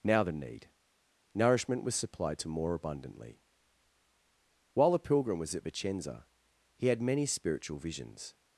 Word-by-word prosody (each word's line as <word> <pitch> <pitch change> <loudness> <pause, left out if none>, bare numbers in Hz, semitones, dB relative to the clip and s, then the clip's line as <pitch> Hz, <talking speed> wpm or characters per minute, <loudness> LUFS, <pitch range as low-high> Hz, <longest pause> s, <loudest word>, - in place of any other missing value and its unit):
Now 110 +1 +6
the 90 - -3
need 75 -5 -10 0.6
nourishment 125 +3 +4
was 125 - -1
supplied - - -2
to 80 - -4
more 80 +2 -1
abundantly. 75 -5 -9 1.3
While - - +7
the 175 - +4
pilgrim 140 - +2
was 80 -2 -4
at - - -7
Vicenza, 95 -11 -5 0.5
he 125 - 0
had 120 -2 +3
many 140 +3 +2
spiritual 75 - -2
visions. 80 -2 -9
100 Hz, 140 wpm, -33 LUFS, 80-125 Hz, 1.3 s, While